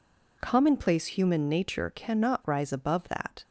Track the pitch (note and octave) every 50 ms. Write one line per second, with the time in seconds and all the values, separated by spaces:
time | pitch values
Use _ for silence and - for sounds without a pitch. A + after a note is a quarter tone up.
0 | _ _ _ _ _ _ _ _ - - - B3 C#4 D#4 C#4 - - F#3+ E3+ D#3+
1 | - - - - F#3 F3+ F3 D#3 D3 C#3+ D#3 F3 F#3+ - - - F2 E2+ _ -
2 | - - A3+ G#3+ A3 B3 C4 - - - C#3+ C#3+ D3 - C#3 C3+ - D3+ D#3+ F3+
3 | - - - - - - _ - - _